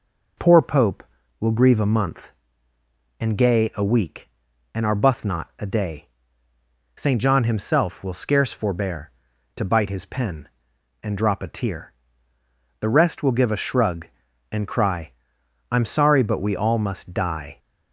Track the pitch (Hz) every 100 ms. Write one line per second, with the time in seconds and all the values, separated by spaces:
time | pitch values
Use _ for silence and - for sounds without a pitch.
0 | _ _ _ _ 170 170 - 147 107 -
1 | - _ _ _ 113 113 127 110 104 110
2 | 90 - - _ _ _ _ _ _ _
3 | _ _ 113 101 123 117 110 - 101 117
4 | 87 - - _ _ _ _ 117 110 104
5 | 131 123 104 85 - - 101 110 92 76
6 | _ _ _ _ _ _ _ _ _ -
7 | 147 120 131 135 117 110 - 151 95 -
8 | 98 87 - 139 135 - 107 87 95 82
9 | 73 _ _ _ _ - 98 110 101 98
10 | - - 113 78 73 _ _ _ _ _
11 | 107 101 107 98 87 - 117 80 - _
12 | _ _ _ _ _ _ _ _ 110 131
13 | 170 - 139 120 123 104 - 127 107 85
14 | - _ _ _ _ 107 101 - 101 87
15 | 82 _ _ _ _ _ _ 120 117 -
16 | 147 143 110 90 101 101 110 117 104 95
17 | - 95 90 80 73 - _ _ _